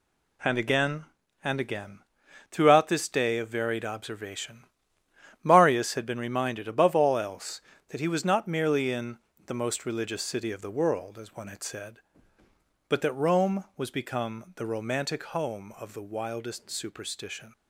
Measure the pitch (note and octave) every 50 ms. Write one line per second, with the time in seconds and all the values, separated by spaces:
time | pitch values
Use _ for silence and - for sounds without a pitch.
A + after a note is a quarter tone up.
0 | _ _ _ _ _ _ _ _ - C3+ B2+ B2 A#2 A2+ C3+ C#3 C#3 C#3+ D3 D#3
1 | D#3 _ _ _ _ _ _ _ - C#3+ C3+ C3+ B2+ - A2+ G#2 G2+ G2+ G2+ G2+
2 | _ _ _ _ _ _ - - - _ - - D3+ D3+ D3 D#3 D#3 - E3+ D3+
3 | - - - C#3+ B2 A#2 A#2 A#2 A#2 A2 A2+ A#2 A2+ A#2 A#2 A2+ A2+ A2 G#2+ A2
4 | - - A2 G#2 G#2+ G2 G2 - - - A#2 A#2+ C3 _ _ _ _ _ _ _
5 | _ _ _ _ - - - _ - D#3 E3 F3+ F3+ D#3 B2+ A#2+ A#2 - - C3
6 | A#2+ A2+ A#2+ A#2+ A#2+ A#2+ B2 B2+ C3 B2+ A#2+ G#2+ G#2 A2 A2 C3+ E3+ F3+ E3+ D#3+
7 | D3 C#3+ C3+ A#2+ G#2+ G2 F#2+ F2+ - - - - _ - - _ _ _ - A#2+
8 | D3 E3+ E3+ D#3 - F#3 F#3+ A3+ A3+ F#3 D#3+ D#3+ D#3+ D#3 D3 C#3 C3+ C3 B2 A#2+
9 | A#2 A#2+ A#2 - _ _ _ _ _ - B2+ A#2+ A#2+ A#2+ A2+ - - B2+ A#2 A2+
10 | A2+ G#2 A2+ F#2+ - - - A#2 A2 A2+ G2+ F#2 G2+ G2+ G#2 C3+ E3 E3 B2 F2+
11 | F2+ G2 G2+ A2 A2 G2+ _ - G#2 G2+ G2+ - - - - G#2 G2+ G#2+ A2+ -
12 | _ _ _ _ _ _ _ _ _ _ _ _ _ _ _ _ _ _ D3 C#3
13 | D#3 D3 B2+ C3+ C#3+ E3 F3+ F3+ F#3+ G3 G3 G3 F#3 _ _ - C#3 - - C#3+
14 | B2 - C3 B2 A#2 A2+ A2 A2+ A2+ - - - A#2 A2 A2+ A2 A2 A2+ B2+ C3+
15 | C#3+ - D3+ D3 - - - E3+ D#3 B2+ A2 G2+ G2 G2+ - - A#2 G#2+ A2 A2+
16 | G#2 G2+ G#2+ G#2+ A2+ A2+ A#2 A#2 A2+ A#2+ A2 - _ - - - - G#2+ _ -
17 | G#2 - - - A2+ F#2+ - - - A2 G#2+ _ _